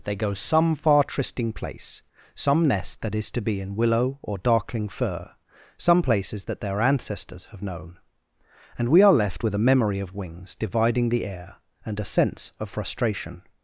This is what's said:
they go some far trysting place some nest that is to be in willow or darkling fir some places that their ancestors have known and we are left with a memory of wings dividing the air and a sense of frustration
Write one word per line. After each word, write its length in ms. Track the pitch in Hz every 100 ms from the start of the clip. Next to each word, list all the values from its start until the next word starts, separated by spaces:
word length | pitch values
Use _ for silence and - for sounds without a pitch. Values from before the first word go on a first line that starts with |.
they 120 | -
go 180 | 101 107
some 420 | 101 - 160 165
far 280 | 151 156 147
trysting 500 | 139 - 131 - 117
place 480 | - 80 - - - _ _ _
some 340 | - - 151 160
nest 360 | 98 - -
that 120 | 113
is 160 | 107 -
to 100 | 120
be 180 | 107 98
in 160 | 98 101
willow 420 | 117 113 127 139
or 160 | - 98
darkling 500 | 123 117 - 110 107
fir 460 | - 113 85 - _ _ _ - _
some 260 | - 175
places 440 | 160 104 - 104 -
that 160 | 104
their 180 | 104 101
ancestors 680 | 120 139 - 101 - 87 -
have 160 | 92
known 360 | 98 85 85 87 _ _ _ _ _ _ - -
and 100 | 120
we 140 | 170
are 100 | 202
left 320 | 139 104 -
with 140 | 110 101
a 20 |
memory 400 | 117 135 107 98
of 160 | 95
wings 400 | 98 90 82 92
dividing 560 | - 101 113 113 120 120
the 160 | 117 101
air 300 | 90 90 - _ _
and 160 | - 107
a 40 |
sense 460 | 104 - 120 - - _
of 100 | 107
frustration 760 | - 101 - 117 101 82 78 _ _